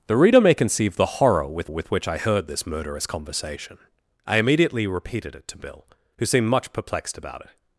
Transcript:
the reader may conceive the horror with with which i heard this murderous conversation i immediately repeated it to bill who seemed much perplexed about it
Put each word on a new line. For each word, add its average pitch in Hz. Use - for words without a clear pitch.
the 110
reader 226
may 185
conceive 107
the 92
horror 90
with 78
with 80
which 95
i 82
heard 101
this 71
murderous 76
conversation 76
i 104
immediately 123
repeated 92
it -
to -
bill -
who 117
seemed 117
much 123
perplexed -
about 73
it -